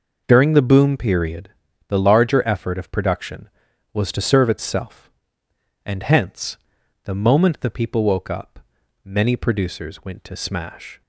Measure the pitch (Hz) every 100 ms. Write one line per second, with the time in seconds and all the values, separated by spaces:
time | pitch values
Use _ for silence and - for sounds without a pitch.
0 | _ _ - 123 147 151 123 135 139 139
1 | 120 92 80 82 98 _ _ _ _ 98
2 | 98 110 120 135 113 104 92 90 - -
3 | 95 90 - - - _ _ _ _ 107
4 | 101 - - 135 120 107 - 95 123 -
5 | _ _ _ _ _ _ _ _ - 98
6 | - 151 92 - - - _ _ _ _
7 | - 98 107 143 180 151 120 - 113 117
8 | 107 95 - 92 - - _ _ _ _
9 | 98 98 113 123 - 104 90 - 80 -
10 | 95 90 - 92 - 92 82 - - -